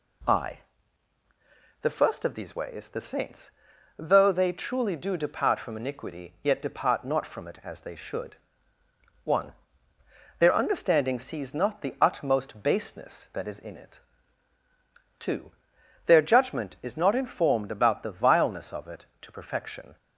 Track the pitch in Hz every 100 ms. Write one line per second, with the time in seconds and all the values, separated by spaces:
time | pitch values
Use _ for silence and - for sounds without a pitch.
0 | _ _ - 98 60 - _ _ _ _
1 | _ _ _ _ _ _ _ _ 151 -
2 | 156 - 151 117 92 85 67 85 - 113
3 | - - - - - _ _ _ _ -
4 | 160 196 196 175 185 175 - 254 226 156
5 | 190 175 151 - 135 110 - 110 123 143
6 | 104 85 87 _ 143 135 143 - 135 120
7 | 127 151 - - 87 - 92 80 87 85
8 | - - 71 - _ _ _ _ _ _
9 | _ _ - 127 - - _ _ _ _
10 | _ - - _ 175 202 269 403 - 160
11 | 131 123 - - 131 147 202 - 135 -
12 | 165 - 139 135 - 110 139 196 - -
13 | - - - - 95 101 110 85 - -
14 | _ _ _ _ _ _ _ _ _ -
15 | _ _ - 107 67 _ _ _ _ _
16 | - 165 143 220 - 135 98 - 123 151
17 | 180 240 247 - 160 117 101 104 120 107
18 | 110 92 123 165 139 92 - 78 82 85
19 | - _ - - - 127 - - - -
20 | _